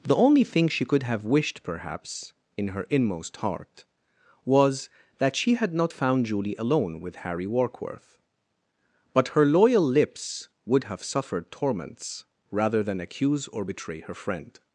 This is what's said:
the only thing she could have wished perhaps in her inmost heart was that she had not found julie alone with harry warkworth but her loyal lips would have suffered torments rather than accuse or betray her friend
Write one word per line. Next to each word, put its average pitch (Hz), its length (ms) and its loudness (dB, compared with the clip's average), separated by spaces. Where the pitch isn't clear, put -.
the 139 120 2
only 262 280 6
thing 165 240 2
she 139 180 -2
could 139 180 2
have 117 200 -2
wished 139 400 0
perhaps - 720 -10
in 101 120 -4
her 95 200 -6
inmost 107 480 -2
heart 85 480 -6
was 135 440 4
that 135 160 2
she - 200 2
had 220 180 -2
not 165 200 -2
found 131 340 0
julie 101 320 -2
alone 113 440 0
with 87 160 -10
harry 87 280 -6
warkworth - 720 -4
but - 160 4
her 151 160 4
loyal 190 380 6
lips - 640 0
would 131 200 2
have 101 180 -10
suffered - 480 -6
torments - 720 -6
rather 107 320 2
than 98 180 -4
accuse 139 460 -2
or 104 180 -8
betray 87 380 -8
her - 120 -12
friend 85 460 -8